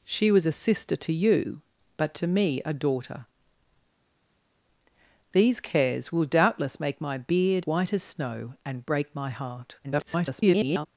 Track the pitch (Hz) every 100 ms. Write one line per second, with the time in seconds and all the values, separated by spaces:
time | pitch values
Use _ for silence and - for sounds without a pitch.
0 | - - 214 202 160 - - 202 - -
1 | - 165 208 170 - 147 _ _ _ -
2 | 151 - 175 185 190 131 151 143 147 131
3 | - - 120 _ _ _ _ _ _ _
4 | _ _ _ _ _ _ _ _ _ _
5 | _ _ _ 185 226 233 - 156 131 127
6 | - 170 151 165 196 - 143 - 147 -
7 | 151 135 123 175 185 185 175 165 180 202
8 | - - 131 113 117 127 139 127 123 147
9 | 147 151 139 110 131 123 123 - 139 143
10 | - 170 170 - 208 185 135 151 151